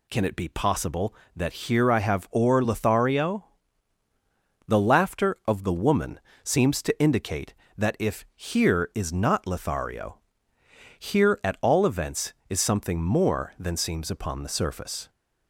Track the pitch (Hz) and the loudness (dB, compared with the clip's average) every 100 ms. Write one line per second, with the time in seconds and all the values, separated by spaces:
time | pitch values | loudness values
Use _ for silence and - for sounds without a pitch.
0 | _ 120 92 - 85 - 104 95 82 85 | _ -2 -2 -2 -8 0 0 0 -2 -2
1 | 107 _ _ 82 85 - - 117 123 113 | -4 _ _ -6 -6 -6 0 2 4 2
2 | 104 98 - 117 120 131 120 104 113 113 | 2 0 0 0 4 4 2 0 2 2
3 | 123 139 160 202 _ _ _ _ _ _ | 2 0 -2 -6 _ _ _ _ _ _
4 | _ _ _ _ _ _ - 107 101 143 | _ _ _ _ _ _ 0 2 4 4
5 | 190 - 196 - - 101 98 87 117 135 | 2 -2 -2 -2 -4 -2 -2 0 2 2
6 | 65 - _ _ - 147 131 139 - - | -2 -12 _ _ -4 2 2 2 -4 2
7 | 151 113 - 76 67 _ _ - 104 - | 2 2 -2 -8 -10 _ _ -4 -4 -2
8 | 107 - - _ - 233 214 90 87 113 | -4 -4 -18 _ -4 2 2 2 0 -4
9 | 85 90 117 208 92 87 - 69 64 60 | -2 0 0 0 -2 -6 -4 -4 -6 -8
10 | 52 - _ _ _ _ _ - - _ | -12 -16 _ _ _ _ _ -20 -20 _
11 | - 202 202 208 95 - 110 165 196 92 | -2 2 4 2 -2 0 2 4 2 0
12 | 73 - - - _ 98 - 104 - 85 | -4 -6 -8 -12 _ -2 0 0 0 -2
13 | 82 139 180 71 - - 87 82 - 80 | 2 2 2 0 -4 -6 -6 -4 -4 -6
14 | 80 90 - 67 71 - 80 - - - | -6 -6 -6 -8 -8 -4 -4 -4 -10 -12
15 | - _ _ _ | -12 _ _ _